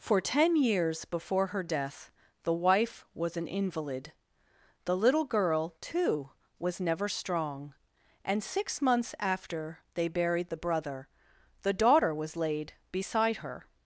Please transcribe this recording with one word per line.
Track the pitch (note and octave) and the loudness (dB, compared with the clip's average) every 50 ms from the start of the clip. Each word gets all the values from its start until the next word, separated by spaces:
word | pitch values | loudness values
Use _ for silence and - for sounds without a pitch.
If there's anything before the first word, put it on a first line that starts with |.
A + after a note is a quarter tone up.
"For | - - A3 F#3+ | 0 2 2 2
ten | - - - C#4+ D#4 F4 E4+ | 2 2 2 4 4 4 4
years | D#4 C4+ A#3 G#3 F#3 E3+ E3 D#3+ - - | 4 4 4 4 2 2 0 0 -4 -6
before | _ - E3 - - G3 F#3 F#3+ | _ -6 -6 -4 0 0 0 0
her | F#3 - G3+ | 0 -2 -6
death | F3+ E3 E3 C#3+ C3+ C#3 - - - - _ _ _ _ _ _ | -2 -2 -2 -2 -2 -4 -6 -12 -20 -20 _ _ _ _ _ _
the | _ E3+ | _ -2
wife | E3 E3+ E3+ F#3 F#3 G#3 A#3 - - - - _ _ | 0 2 4 4 4 4 2 -2 -6 -18 -20 _ _
was | - E3 E3+ - | -4 -4 -4 -2
an | F3 E3+ | -4 -6
invalid. | - - G3 G3 F#3+ - E3 D3+ C#3+ C3 C3 C#3 - - _ _ _ _ _ _ _ _ _ _ _ _ _ _ | -4 -2 -2 -2 -2 -2 -4 -4 -4 -6 -6 -8 -12 -20 _ _ _ _ _ _ _ _ _ _ _ _ _ _
The | - F3+ | -2 0
little | F#3 G#3 B3 C#4 D#4 D4+ | 4 4 4 4 4 0
girl, | B3+ - G#3+ F#3+ E3+ D#3+ D#3 D#3+ E3+ - _ | 0 0 0 2 2 2 0 0 -4 -8 _
too, | - - - F4 F4+ C#4 D#3+ D3+ C3+ C#3 _ _ _ _ _ | -14 -4 -2 0 2 2 0 0 -4 -10 _ _ _ _ _
was | _ E3+ F3+ F3 - | _ -4 -4 -2 0
never | F#3 E3+ E3 E3 G3+ | 0 0 0 0 -2
strong, | G3+ - - - - F3+ E3+ D#3+ D3 C#3 C#3 C#3+ C#3+ - _ _ _ _ _ _ _ _ _ _ | -4 -4 -6 -4 -2 -2 0 0 -2 -4 -8 -10 -14 -16 _ _ _ _ _ _ _ _ _ _
and | - G3+ G#3+ - | -2 -2 -2 -2
six | - - F#4+ G#4 - - - | -2 -4 -4 -2 -2 -4 0
months | C#4+ C4 B3 A#3+ A#3 - - - | 2 2 2 2 0 -4 -8 -6
after | G#3 F#3+ F#3 F#3+ - - E3+ D#3+ D#3 D#3 E3 - _ _ _ | -2 -2 -2 -4 -4 -8 -6 -6 -6 -8 -10 -14 _ _ _
they | - E3+ | -2 -2
buried | E3+ E3 F3 F3 E3+ F3 F3 F3 F3 | 0 0 0 0 2 2 0 -2 -4
the | E3+ | -6
brother | D#3+ - F3 E3 D#3+ D#3 D3 C#3 C3 C3+ _ _ _ _ _ _ _ _ _ _ _ | -4 -2 0 0 0 -2 -4 -8 -8 -10 _ _ _ _ _ _ _ _ _ _ _
the | - G3 | -2 -2
daughter | G3 F#3 A3 A#3+ C#4+ D#4+ A#3 E3+ D#3 | 0 4 6 6 6 6 6 2 0
was | D3+ D#3 D#3+ - | -2 -4 -4 -2
laid | E3+ E3 D#3 D3+ D3+ D3+ D#3 - _ _ _ | -2 0 0 0 -2 -4 -8 -12 _ _ _
beside | - F#3 F#3+ - - A3 A3 A3+ A3 | -4 -4 -4 -2 0 2 2 2 0
her. | - - C#3 B2+ D3+ - _ _ _ _ | -2 -6 -10 -10 -10 -14 _ _ _ _